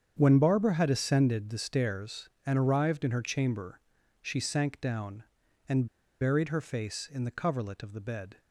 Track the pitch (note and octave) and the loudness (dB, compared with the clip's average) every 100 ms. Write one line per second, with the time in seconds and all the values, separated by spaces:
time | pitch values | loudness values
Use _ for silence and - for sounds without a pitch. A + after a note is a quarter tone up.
0 | _ - C#3+ C#3 D3+ G#3 G#3+ D#3+ D#3+ C3+ | _ 4 8 8 6 4 2 2 0 0
1 | - C#3 C3+ A2+ G#2 A2+ - C#3 A#2+ F#2+ | 2 4 4 2 -4 -8 -4 -2 -2 -4
2 | G#2 - - _ - C3+ C3 C3+ D#3 D3+ | -10 -14 -16 _ -2 2 2 2 0 0
3 | C#3 A#2+ A#2 - C3 G#2+ F#2 - _ _ | -2 -2 -4 -2 0 -2 -8 -16 _ _
4 | _ _ - C3 - D3+ C#3+ - C3 A2+ | _ _ -6 -6 -2 -2 -2 -2 -4 -4
5 | G2+ G#2 - _ _ _ - C3 A#2 _ | -6 -12 -18 _ _ _ 0 0 0 _
6 | _ _ C3 D3 D#3 D#3 - B2 G#2+ - | _ _ 0 0 0 -4 -4 -6 -6 -8
7 | - C#3 A#2+ - F3 C3+ G2+ G2 G#2+ G#2+ | -10 -6 -6 -4 -4 -4 -6 -10 -12 -10
8 | G#2 A2+ F#2+ - _ | -8 -10 -10 -18 _